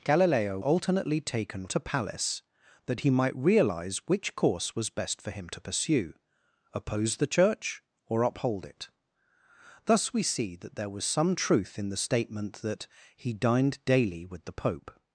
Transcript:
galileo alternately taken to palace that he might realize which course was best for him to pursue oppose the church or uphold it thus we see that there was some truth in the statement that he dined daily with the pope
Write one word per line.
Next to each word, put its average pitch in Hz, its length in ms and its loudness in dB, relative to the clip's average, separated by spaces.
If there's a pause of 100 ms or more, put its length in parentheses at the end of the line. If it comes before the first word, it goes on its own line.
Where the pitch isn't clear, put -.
galileo 139 560 2
alternately 156 640 0
taken 98 480 -6
to - 100 -2
palace - 640 -4 (440)
that 117 140 -4
he 143 100 4
might 131 260 2
realize 117 720 2
which - 280 -2
course - 420 0
was 110 140 -4
best - 320 -6
for 104 100 -8
him 90 180 -10
to - 120 -12
pursue 110 520 0 (600)
oppose 107 440 -2
the 147 100 0
church - 560 2 (240)
or 113 160 0
uphold 113 420 -2
it - 240 -16 (960)
thus - 280 4
we 220 100 2
see 95 340 -2
that - 180 -12
there 104 140 -4
was 101 160 -6
some 175 300 2
truth - 420 0
in 101 120 -4
the 98 180 -4
statement 107 560 -2
that 107 240 -4 (280)
he 120 200 -6
dined 123 500 2
daily 101 400 2
with 90 200 -14
the 87 80 -10
pope - 460 -6 (160)